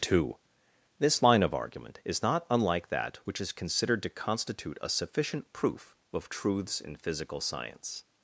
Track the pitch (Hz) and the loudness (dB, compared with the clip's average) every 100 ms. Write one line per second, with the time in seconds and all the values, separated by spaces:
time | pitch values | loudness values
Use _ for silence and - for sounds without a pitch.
0 | - 90 65 53 _ _ _ _ _ _ | 4 4 4 -6 _ _ _ _ _ _
1 | 147 - 123 113 87 71 58 - 57 - | 2 6 8 8 6 2 -6 -10 -14 -10
2 | - - 110 165 - 120 101 87 - 67 | -6 0 2 0 2 2 4 0 0 -4
3 | 58 - - - 98 - 85 - 113 113 | -4 -6 -8 -6 -6 -6 -4 -2 0 0
4 | 90 - - 110 - 107 80 - - - | -2 -6 -4 -2 -4 -6 -8 -6 -4 -4
5 | - - 151 151 - - 127 - - _ | -2 -2 -2 -4 -8 -2 0 0 -14 _
6 | _ 85 - - 107 98 92 - - 76 | _ -8 -6 -2 0 0 -2 -6 -8 -6
7 | - 76 78 71 - 71 58 - - - | -4 -4 -4 -4 -4 -4 -8 -10 -12 -12
8 | _ _ | _ _